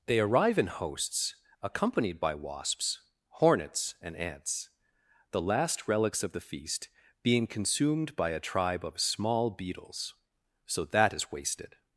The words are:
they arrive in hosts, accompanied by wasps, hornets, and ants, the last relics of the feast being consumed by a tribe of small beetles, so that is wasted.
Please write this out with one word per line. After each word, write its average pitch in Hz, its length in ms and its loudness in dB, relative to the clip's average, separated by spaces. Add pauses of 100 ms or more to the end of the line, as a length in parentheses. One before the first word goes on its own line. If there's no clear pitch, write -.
they 117 120 4
arrive 147 380 4
in 117 100 2
hosts, - 680 -4 (260)
accompanied 104 580 0
by 78 140 2
wasps, 71 680 -6 (260)
hornets, - 720 2
and 85 140 -10
ants, 80 540 -6 (600)
the 98 100 0
last 113 460 0
relics 107 360 2
of 95 100 -6
the 87 80 -6
feast - 480 -8 (340)
being 120 240 4
consumed 147 720 -2
by 82 140 0
a 80 100 -2
tribe 90 460 -2
of 80 160 -8
small 113 500 0
beetles, - 640 -8 (520)
so - 180 -4
that 104 300 4
is - 180 -8
wasted. - 460 -8 (180)